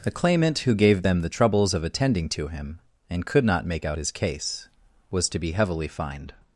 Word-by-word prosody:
A - - -2
claimant 165 -4 +2
who 125 - +2
gave 105 -2 +5
them 90 -2 +2
the 85 - -4
troubles 105 -3 +3
of 95 -4 -2
attending 105 - 0
to 75 0 -4
him, 75 0 -11 0.3
and 90 0 -5
could 145 -4 +3
not 90 -7 +2
make 85 -2 -5
out 75 0 -4
his 75 -3 -3
case, - - -5 0.4
was 90 -2 +1
to - - -5
be 80 0 -5
heavily 85 -6 -1
fined. 70 -4 -9
90 Hz, 210 wpm, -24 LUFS, 80-105 Hz, 0.4 s, gave